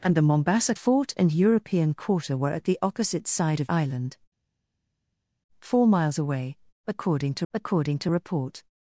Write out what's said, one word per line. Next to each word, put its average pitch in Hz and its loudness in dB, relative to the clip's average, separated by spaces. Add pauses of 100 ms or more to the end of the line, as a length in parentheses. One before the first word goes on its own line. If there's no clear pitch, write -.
And 180 2
the 156 4
Mombasa 151 2
Fort, 254 0
and 175 2
European 180 2
quarter 156 -2
were 139 -2
at - -8
the 185 0
opposite 196 -4
side 156 0
of 139 -4
island, 135 -2 (1400)
four 247 2
miles 165 4
away, 139 -4 (300)
according 143 -2
to - -4
according 151 -2
to 160 -4
report. 165 -4 (240)